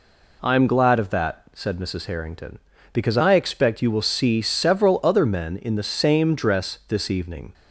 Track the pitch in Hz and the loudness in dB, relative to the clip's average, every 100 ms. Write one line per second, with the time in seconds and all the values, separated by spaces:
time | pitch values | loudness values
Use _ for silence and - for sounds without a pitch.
0 | _ _ _ _ 123 131 127 123 127 120 | _ _ _ _ 0 2 4 4 4 2
1 | 98 95 78 - _ - 107 90 92 87 | 0 -2 -2 -6 _ -8 -6 -6 -6 -8
2 | - 85 80 85 - - _ _ _ - | -8 -8 -8 -12 -14 -16 _ _ _ -2
3 | 120 110 175 190 - - 123 107 120 107 | 0 2 4 4 2 0 0 2 0 0
4 | 101 - 127 113 107 - 160 190 202 185 | -2 0 0 0 -2 -2 0 4 2 4
5 | 156 202 135 95 82 90 120 107 101 - | 2 2 2 0 -4 -6 -4 -4 -4 -2
6 | 151 151 160 156 113 95 - - _ 104 | 2 2 2 0 0 0 -2 -14 _ -4
7 | - 95 87 76 58 - _ | -2 -4 -4 -10 -14 -20 _